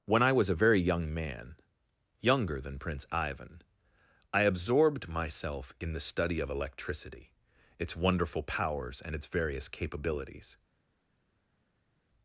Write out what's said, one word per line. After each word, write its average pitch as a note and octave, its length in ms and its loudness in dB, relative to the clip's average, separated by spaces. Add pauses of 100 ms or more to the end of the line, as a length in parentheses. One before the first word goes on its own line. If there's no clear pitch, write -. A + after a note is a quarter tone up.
When A2+ 180 4
I C3 80 6
was A#2 180 4
a F#2 60 2
very G#2+ 260 6
young E2+ 320 0
man, C#2 440 -8 (600)
younger G#2 400 2
than C#2 200 -8
Prince D2 320 -6
Ivan, D2 500 -6 (720)
I G2+ 80 4
absorbed A2+ 680 4
myself D#2+ 720 -2
in E2 140 -4
the D#2 60 -4
study E2+ 400 0
of C#2+ 100 -2
electricity - 840 -6 (440)
its - 200 -4
wonderful F2 460 2
powers, C#2+ 560 -4
and D2+ 160 -6
its C#2+ 100 -4
various D2+ 440 -2
capabilities. D2+ 880 -6 (1700)